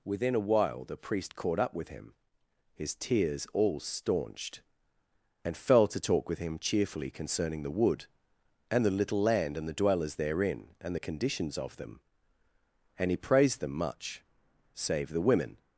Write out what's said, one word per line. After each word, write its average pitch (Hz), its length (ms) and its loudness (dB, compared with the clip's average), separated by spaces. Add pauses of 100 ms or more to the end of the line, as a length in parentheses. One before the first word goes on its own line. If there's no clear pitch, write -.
Within 104 300 0
a 117 60 4
while 98 440 2
the 76 140 -8
priest - 380 -4
caught 87 240 0
up - 160 0
with 82 140 -6
him, 55 240 -14 (600)
his - 220 -8
tears 80 580 0
all 95 260 2
staunched, - 840 -4 (840)
and 85 100 -2
fell 120 320 6
to - 120 -4
talk - 280 2
with 82 120 -4
him 82 180 -6
cheerfully 80 540 -2
concerning 80 500 -4
the 71 160 -6
wood, 101 280 2 (680)
and 120 120 2
the 98 140 2
Little 101 240 0
Land 95 360 2
and 78 100 -6
the 80 120 -6
dwellers 92 360 2
therein 78 540 -2 (100)
and 87 160 -6
the 82 120 -4
conditions 82 520 -4
of 65 180 -8
them, 55 240 -12 (1000)
and 90 140 0
he 87 60 2
praised 135 420 4
them 71 120 -4
much, - 520 -6 (500)
save 73 360 -4
the 82 120 -2
women. 80 380 2 (180)